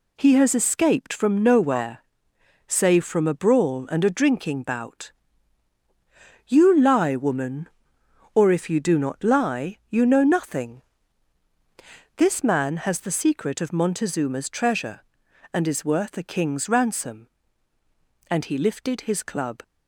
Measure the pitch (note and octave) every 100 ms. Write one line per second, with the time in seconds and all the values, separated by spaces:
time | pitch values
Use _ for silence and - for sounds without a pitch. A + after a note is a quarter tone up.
0 | _ _ C#4 C4 C4+ A#3+ - - D#4+ E3+
1 | - - G#3+ G3+ A3 A#3+ D3 B2 A#2 A2+
2 | _ _ _ _ _ _ _ - F#3 F3
3 | - F3 D#3 D3 G3 B3+ D#3+ C3 C3 D#3+
4 | G3 F3+ C#4+ B3 - C#3 B2+ A#2+ A2+ _
5 | - _ _ _ _ _ _ _ _ _
6 | _ _ - _ _ C4+ F4+ E4+ C4 B3+
7 | D#3+ C3 C#3 C3 B2+ C#3 E3 _ _ _
8 | _ _ _ - G3+ F3 - D#3+ D#3+ D#3+
9 | C#3 - G#3 C4+ F3 B2 D3+ - _ A3
10 | A#3+ C4+ C#4 F4+ - C#3+ A#2+ B2 _ _
11 | _ _ _ _ _ _ _ - - -
12 | _ - F4 - A#3+ D#3+ C#3 E3 G3 F3
13 | G3 - - D4+ D3 C#3 E3 E3+ F3 F3+
14 | G#3+ E3 C#3+ C3 C#3+ - A#3+ A3+ A#2 G#2
15 | _ _ _ _ - - D#3+ C#3+ D3 D3+
16 | G3+ - F3 - D#3+ C#3 - A#3 A#3+ -
17 | C3+ A2 A2+ _ _ _ _ _ _ _
18 | _ _ _ E3+ - C#3 F#3+ - - B3
19 | - G#3 - C#3+ B2+ A2+ - _